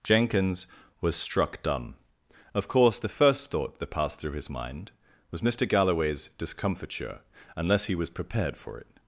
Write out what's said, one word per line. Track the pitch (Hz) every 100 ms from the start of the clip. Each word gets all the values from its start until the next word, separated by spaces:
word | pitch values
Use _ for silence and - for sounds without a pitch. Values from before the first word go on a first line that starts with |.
Jenkins | - 110 120 104 95 90 - - - _
was | 85
struck | 78 - - 78 -
dumb. | 80 67 58 - _ _ _ - _
Of | 104 -
course, | 127 123 -
the | -
first | - 143 135 -
thought | 82 67 -
that | -
passed | 82 73 -
through | 76
his | 73 69
mind | 64 60 71 - _ _ _ _
was | 85
Mister | 117 -
Galloway's | 120 101 95 82 78 73 - -
discomfiture, | 82 - 101 90 - - 58 50 _ - -
unless | - 85 101
he | -
was | 87 82
prepared | - - 117 78
for | - - 55
it. | - _